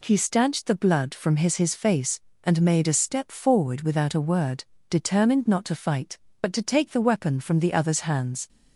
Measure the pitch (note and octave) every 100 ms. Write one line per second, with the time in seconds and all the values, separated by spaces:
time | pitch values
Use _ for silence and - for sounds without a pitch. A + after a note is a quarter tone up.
0 | - G#3 - A#3 C4 C#4+ - G3 G3 D#3+
1 | C3+ - E3 D3+ E3+ - F3 - A3 D#3+
2 | B2+ - - _ - E3 F3 E3 D#3+ D3+
3 | - C4+ C4 - C4+ A#3+ C3+ B2+ D#3 D3+
4 | D3 E3 D3 F3+ C#3 C3 - - _ E3+
5 | - G3 A3 C4+ A3+ F#3 - E3 - C#3
6 | D3 - - _ G3 A3+ G#3 C#4 D4+ B3
7 | A3+ A3 E3 C3+ - E3 E3+ E3+ D#3+ D#3
8 | D#3+ C#3+ B2+ B2+ - _ _